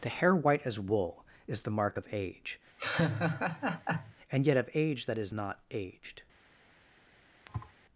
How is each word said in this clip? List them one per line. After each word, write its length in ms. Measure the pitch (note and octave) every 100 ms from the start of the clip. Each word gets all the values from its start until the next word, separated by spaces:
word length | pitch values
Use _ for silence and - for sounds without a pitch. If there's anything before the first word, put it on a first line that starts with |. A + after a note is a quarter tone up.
The 80 | A#2+
hair 260 | - F3+
white 260 | F#3 C#3+ D3
as 140 | C3 G#2
wool 460 | G2 G#2+ F2 - - -
is 160 | - B2
the 100 | -
mark 280 | G#2 G#2 G2+
of 100 | -
age, 480 | G#2+ F#2 - - - - - - - D#3+ - E3 - F#3 - C4 - - E3 - - -
and 160 | C3+ C#3
yet 100 | C3
of 120 | A#2+
age 320 | D#3 D#3 C3 -
that 120 | A2
is 160 | G2
not 280 | G#2 G2+ - _
aged. 520 | A2+ F#2 - - - - _ _ _ _ _ _ _ _ _ _ _ - - - _ _